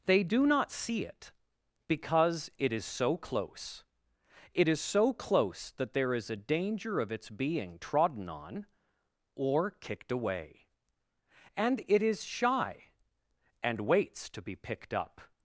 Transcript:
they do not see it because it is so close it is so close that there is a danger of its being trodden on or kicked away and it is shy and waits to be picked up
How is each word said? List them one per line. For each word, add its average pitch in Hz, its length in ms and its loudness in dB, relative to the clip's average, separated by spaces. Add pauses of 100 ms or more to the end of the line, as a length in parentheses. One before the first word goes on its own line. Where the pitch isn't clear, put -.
they 190 180 6
do 226 220 4
not 285 260 4
see - 340 -4
it - 260 -16 (560)
because 160 680 2
it 127 160 2
is 113 120 -4
so 135 320 0
close - 680 -6 (720)
it 170 140 4
is 160 140 2
so 220 340 2
close - 580 0
that 123 220 -6
there 131 200 0
is 117 160 -4
a 113 60 -2
danger 180 680 -2
of 107 120 -4
its - 180 -8
being 110 500 -4
trodden 143 500 0
on 147 360 -10 (680)
or 143 360 0
kicked - 400 -10
away 95 560 -4 (880)
and 240 320 0
it 202 140 6
is 220 220 0
shy 240 600 -2 (760)
and 117 200 -2
waits 156 480 0
to 104 120 -12
be 92 140 -8
picked - 380 -8
up - 280 -6 (240)